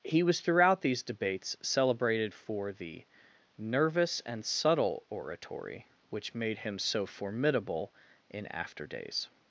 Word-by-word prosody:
He 160 +2 +3
was 175 -1 +4
throughout 180 +2 +6
these 125 -6 +1
debates 95 -5 -3
celebrated 115 -5 +2
for 100 0 -6
the" 85 -4 -12 0.5
nervous 155 +10 +2
and 115 -2 -7
subtle 460 - +3
oratory" 460 -2 -9 0.2
which - - -7
made 110 -2 -2
him 105 -3 -5
so 95 +1 +1
formidable 115 +9 -1 0.4
in - - -9
after - - -7
days. - - -5
125 Hz, 125 wpm, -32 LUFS, 110-175 Hz, 0.5 s, throughout